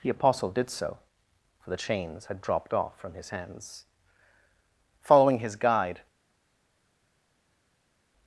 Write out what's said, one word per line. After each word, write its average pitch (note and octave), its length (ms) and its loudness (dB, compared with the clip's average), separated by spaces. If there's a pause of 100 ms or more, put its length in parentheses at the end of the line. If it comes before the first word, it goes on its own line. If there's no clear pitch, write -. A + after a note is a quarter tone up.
The - 80 0
apostle B2 400 2
did B2 220 -2
so, - 260 -6 (640)
for - 100 -18
the F2+ 80 -2
chains F2 480 -6
had F#2+ 160 -10
dropped - 320 -2
off G2 260 -2
from F2+ 160 -14
his - 160 -16
hands. - 580 -14 (1160)
Following C3+ 380 6
his G#2+ 160 -6
guide G#2+ 460 0 (2250)